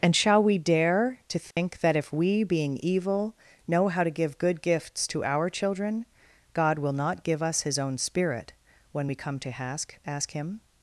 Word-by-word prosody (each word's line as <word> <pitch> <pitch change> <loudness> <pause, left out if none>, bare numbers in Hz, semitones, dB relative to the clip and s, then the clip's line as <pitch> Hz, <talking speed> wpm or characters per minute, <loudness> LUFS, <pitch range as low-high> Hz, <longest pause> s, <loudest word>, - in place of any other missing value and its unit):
And 170 -1 +6
shall 210 +4 +7
we 210 -1 +5
dare 175 +9 +3
to - - -2
think 170 +1 -4
that 165 -2 +4
if 150 - -1
we 185 +8 +2
being 155 -9 0
evil 195 - -1 0.3
know 170 +3 +4
how 180 -2 +1
to 170 - +1
give 160 -3 -3
good 175 -2 +1
gifts 165 -2 0
to 155 - -3
our 150 +5 +1
children, 200 +4 -2 0.5
God 155 -2 +2
will 145 -1 -1
not 145 +6 -2
give 165 -1 -1
us 160 0 +2
his 145 -2 0
own 135 -2 -3
spirit 175 +5 -1 0.4
when 145 -1 -3
we 140 -1 -3
come 140 0 -7
to 130 -2 -8
ask 130 +5 -6
ask 145 0 -3
him? 170 +9 -7
165 Hz, 195 wpm, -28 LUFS, 145-185 Hz, 0.5 s, shall